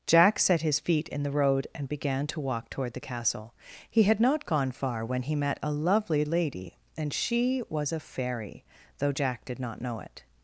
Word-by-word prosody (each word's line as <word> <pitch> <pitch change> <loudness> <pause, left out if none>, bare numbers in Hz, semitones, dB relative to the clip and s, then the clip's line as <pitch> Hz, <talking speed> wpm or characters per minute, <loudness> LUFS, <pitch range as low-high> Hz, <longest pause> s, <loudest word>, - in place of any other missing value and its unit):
Jack 170 +6 +7
set 175 -4 +5
his 155 -3 +2
feet 165 -2 +1
in 145 - -3
the 145 - -1
road 140 -1 +2
and 145 -3 -5
began 140 0 -2
to 155 +1 -4
walk 130 -5 -3
toward 125 -3 -4
the 125 - -6
castle. 120 -3 -2 0.4
He 225 - +5
had 215 +1 +4
not 270 +6 +3
gone 140 -6 +1
far 125 -3 -3
when 125 +2 -1
he 150 +5 -2
met 145 -1 0
a 150 - 0
lovely 160 0 +2
lady, 150 - -2 0.2
and 150 -2 -3
she 245 +2 +1
was 150 -1 -1
a 165 - -2
fairy, 125 -7 -5 0.4
though 145 0 +2
Jack 135 -3 -1
did 125 0 -7
not 120 -3 -5
know 120 -2 -4
it. - - -15
145 Hz, 205 wpm, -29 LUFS, 125-160 Hz, 0.4 s, Jack